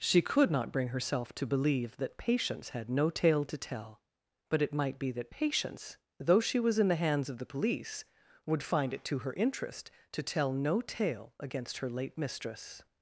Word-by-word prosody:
She 175 -2 +7
could 285 -4 +5
not 135 -7 0
bring 130 -2 0
herself 125 -1 -2
to 140 - -2
believe 135 -3 +1
that 130 - -4
Patience 240 0 0
had 120 -3 -7
no 145 +6 +3
tale 160 -3 +4
to 145 - -6
tell, 110 -6 -8 0.5
but 155 -1 +3
it 145 - 0
might 145 -2 0
be 135 -2 -2
that 120 -1 -7
Patience, 305 - -2 0.2
though 175 +4 +7
she 235 +2 +2
was 230 -2 +3
in 215 - +7
the 180 - +5
hands 150 -5 +1
of 130 -4 -6
the 125 - -6
police, 235 - -2 0.4
would 155 -2 +1
find 140 -6 +1
it - - -8
to 140 - 0
her 130 0 -5
interest 265 - -2 0.2
to - - -3
tell 145 -6 0
no 145 +10 +2
tale 155 - -3
against 130 -3 -5
her 130 - -3
late 130 +2 -5
mistress. 145 -6 -6
145 Hz, 200 wpm, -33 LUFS, 130-175 Hz, 0.5 s, She